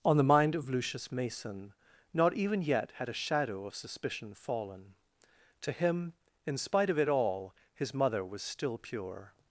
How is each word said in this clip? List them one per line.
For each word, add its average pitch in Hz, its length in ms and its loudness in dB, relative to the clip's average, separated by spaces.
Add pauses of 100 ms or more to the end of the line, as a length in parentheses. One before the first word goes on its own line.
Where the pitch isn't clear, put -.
On 151 140 6
the 143 60 6
mind 147 320 6
of 120 140 -6
Lucius 127 420 -4
Mason 110 600 -8 (400)
not 170 200 4
even 202 280 0
yet 139 340 2
had 123 120 -6
a 120 60 -8
shadow 113 520 -2
of 101 100 -10
suspicion - 580 -8
fallen. 98 640 -8 (680)
To - 100 -4
him, 175 420 0 (320)
in 139 120 -2
spite 196 320 2
of 170 80 2
it 147 100 4
all, 98 460 2 (200)
his 127 200 -6
mother 120 320 2
was 98 160 -10
still 123 360 -6
pure. 98 560 -10 (160)